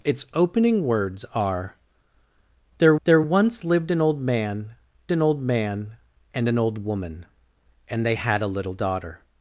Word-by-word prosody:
Its 145 Hz, -1 st, -1 dB
opening 210 Hz, +6 st, +3 dB
words 100 Hz, -6 st, -1 dB
are, 95 Hz, -3 st, -3 dB, 1.0 s
"There 160 Hz, -2 st, +8 dB
there 160 Hz, -2 st, +7 dB
once 195 Hz, +7 st, +2 dB
lived 170 Hz, 0 st, +1 dB
an 170 Hz, -3 st, +1 dB
old 155 Hz, -2 st, +2 dB
man 110 Hz, -4 st, -3 dB, 0.4 s
an 165 Hz, -2 st, +2 dB
old 155 Hz, -2 st, +2 dB
man 110 Hz, -4 st, -3 dB, 0.4 s
and 120 Hz, -2 st, 0 dB
an 120 Hz, 0 st, +1 dB
old 110 Hz, -2 st, -2 dB
woman, 90 Hz, -5 st, -6 dB, 0.6 s
and 115 Hz, -1 st, -3 dB
they 115 Hz, -1 st, +2 dB
had 110 Hz, -1 st, 0 dB
a -, -, -1 dB
little 95 Hz, -1 st, -5 dB
daughter. 95 Hz, -3 st, -5 dB
115 Hz, 155 wpm, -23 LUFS, 100-155 Hz, 1.0 s, There